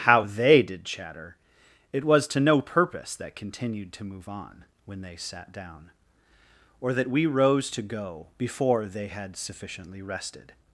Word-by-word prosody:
How 120 Hz, -2 st, +9 dB
they 110 Hz, +8 st, +7 dB
did 90 Hz, -2 st, -11 dB
chatter! -, -, -10 dB, 0.6 s
It 135 Hz, +2 st, -3 dB
was 150 Hz, -1 st, +6 dB
to 140 Hz, -, -1 dB
no 145 Hz, -1 st, +6 dB
purpose 175 Hz, +5 st, 0 dB
that -, -, -13 dB
continued 105 Hz, -2 st, -8 dB
to 105 Hz, -, -13 dB
move 95 Hz, 0 st, -14 dB
on 100 Hz, -2 st, -14 dB, 0.2 s
when 100 Hz, -1 st, -13 dB
they 90 Hz, -2 st, -15 dB
sat -, -, -10 dB
down, 85 Hz, -4 st, -16 dB, 0.9 s
or 125 Hz, +1 st, -2 dB
that 130 Hz, 0 st, -1 dB
we 150 Hz, +5 st, +2 dB
rose 135 Hz, -2 st, +3 dB
to 120 Hz, -, -5 dB
go 100 Hz, -7 st, -10 dB
before 125 Hz, -2 st, 0 dB
they 100 Hz, +1 st, -9 dB
had 95 Hz, -1 st, -12 dB
sufficiently 95 Hz, +2 st, -11 dB
rested. 95 Hz, -1 st, -10 dB
105 Hz, 160 wpm, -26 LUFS, 95-135 Hz, 0.9 s, How